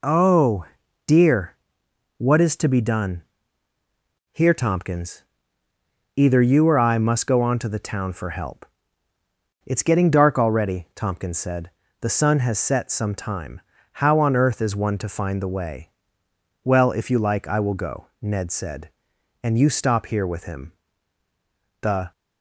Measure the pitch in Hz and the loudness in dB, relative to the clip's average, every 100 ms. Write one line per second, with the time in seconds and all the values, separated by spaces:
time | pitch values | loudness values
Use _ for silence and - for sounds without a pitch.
0 | 135 165 185 180 135 101 - _ _ _ | 0 2 4 4 4 0 -6 _ _ _
1 | - 156 170 113 85 _ _ _ _ _ | 2 4 6 4 -2 _ _ _ _ _
2 | _ _ 123 156 170 - 151 127 110 110 | _ _ 2 4 2 2 0 2 0 -2
3 | 98 87 _ _ _ _ _ _ _ _ | -2 -6 _ _ _ _ _ _ _ _
4 | _ _ _ - 170 165 117 92 - 87 | _ _ _ 0 0 2 -2 -2 -4 -8
5 | 85 - _ _ _ _ _ _ _ _ | -8 -14 _ _ _ _ _ _ _ _
6 | _ - 139 127 123 143 160 143 117 113 | _ 0 4 4 4 4 4 4 2 2
7 | 110 117 - 127 120 120 113 104 - 104 | 0 -2 0 0 2 -2 -4 -6 -6 -6
8 | 95 90 90 90 73 - - _ _ _ | -6 -6 -8 -8 -10 -12 -20 _ _ _
9 | _ _ _ _ _ _ - 127 - 165 | _ _ _ _ _ _ -6 -2 2 4
10 | 175 143 147 135 113 110 101 92 - - | 4 4 4 4 0 0 -2 -4 -10 -6
11 | 104 87 90 87 90 87 85 _ _ _ | -6 -4 -6 -8 -8 -8 -10 _ _ _
12 | 117 - 151 151 123 107 - 131 - - | -6 0 2 2 0 -4 -2 -4 -4 -6
13 | 107 101 - 98 69 62 _ _ _ - | -4 -6 -8 -8 -10 -16 _ _ _ -2
14 | 143 156 147 127 127 113 110 98 104 101 | 2 2 2 2 2 0 -4 -2 -2 -2
15 | 104 - 98 98 95 95 85 67 76 _ | -6 -6 -4 -4 -4 -6 -8 -10 -16 _
16 | _ _ _ _ _ _ 127 131 127 110 | _ _ _ _ _ _ 2 4 4 0
17 | - 123 107 104 - 107 101 95 85 - | -2 0 0 -2 -2 -2 -2 -4 -6 -10
18 | - _ 107 101 90 - 85 71 - _ | -16 _ -4 -4 -4 -6 -8 -10 -14 _
19 | _ _ _ _ 117 113 143 - 135 117 | _ _ _ _ -2 2 2 2 0 -2
20 | - 107 92 85 - 73 76 _ _ _ | -2 -4 -2 -4 -8 -12 -14 _ _ _
21 | _ _ _ _ _ _ _ _ 107 98 | _ _ _ _ _ _ _ _ -4 -4
22 | 90 _ _ _ | -6 _ _ _